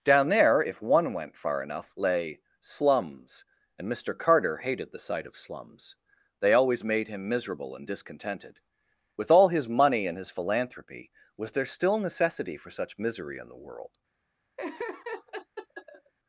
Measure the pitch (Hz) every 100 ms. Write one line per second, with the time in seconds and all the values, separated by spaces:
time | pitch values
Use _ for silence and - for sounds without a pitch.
0 | - 139 139 220 135 135 151 - 107 151
1 | 160 92 76 - 82 69 71 76 - -
2 | 95 90 82 76 _ _ - - 143 131
3 | 85 67 65 - - _ _ - 95 120
4 | - - - 165 90 78 127 123 - -
5 | - 85 64 - - 78 58 57 - -
6 | _ _ _ _ 101 117 131 120 110 110
7 | 107 101 98 120 101 82 67 65 71 98
8 | - 73 104 98 - _ _ _ _ _
9 | _ - 107 170 190 170 117 120 143 120
10 | 92 85 78 - 87 110 127 - - 62
11 | - _ _ - 110 139 131 - 185 220
12 | 185 - 165 - 104 73 87 - 90 -
13 | 113 101 73 67 58 64 67 58 58 _
14 | _ _ _ _ _ - 311 - 453 302
15 | 480 403 _ 381 - - 453 - - -
16 | _ _